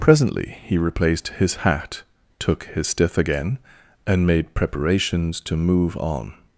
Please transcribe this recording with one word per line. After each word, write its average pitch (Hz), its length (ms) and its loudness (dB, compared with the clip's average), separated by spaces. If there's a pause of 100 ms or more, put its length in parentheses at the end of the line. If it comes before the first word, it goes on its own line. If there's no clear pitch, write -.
Presently 131 600 4
he 90 160 0
replaced 82 480 0
his - 300 0
hat, - 440 -2 (380)
took - 240 -2
his - 240 -6
stiff - 320 0
again, 78 420 -2 (480)
and 90 180 2
made 82 300 2
preparations 85 840 -2
to - 160 -4
move 87 400 2
on. 67 380 -6 (220)